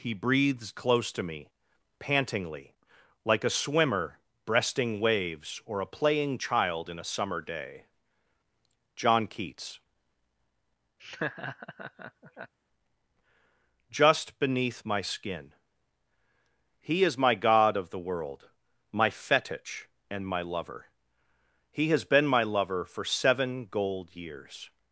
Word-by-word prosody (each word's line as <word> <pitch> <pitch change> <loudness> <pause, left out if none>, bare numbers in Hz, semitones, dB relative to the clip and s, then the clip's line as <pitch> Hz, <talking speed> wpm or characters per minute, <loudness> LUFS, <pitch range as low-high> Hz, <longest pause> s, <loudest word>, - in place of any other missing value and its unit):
He 115 -2 -4
breathes 125 0 +1
close 120 +1 +1
to - - -5
me, 80 -5 -10 0.5
pantingly, 105 - -2 0.5
like - - +3
a - - +1
swimmer - - +1 0.3
breasting 115 -5 +1
waves 95 -9 -1
or 100 - -6
a 95 - -3
playing 150 -2 0
child 85 -1 0
in 85 - -10
a 85 - -11
summer - - -3
day. - - -10 1.1
John 115 -2 +3
Keats! - - -10 4.1
Just 155 +2 +4
Beneath 125 -4 -1
My 105 -2 -1
Skin 85 -6 -7 1.2
he 165 +5 0
is 170 -7 +3
my 130 -3 +5
God 110 0 +5
of 95 -4 -4
the 95 - -9
World, 85 -6 -7 0.4
my - - +3
Fetich - - -2 0.2
and 100 -1 -7
my 90 -2 -2
Lover. 85 -1 -8 0.8
He 155 +2 0
has 155 -2 +2
been 145 +2 +6
my 125 -4 +4
Lover 100 -4 -1
for 90 - -9
seven 130 -1 +1
gold 95 -3 -5
years. 85 -2 -14
110 Hz, 110 wpm, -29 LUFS, 90-130 Hz, 4.1 s, been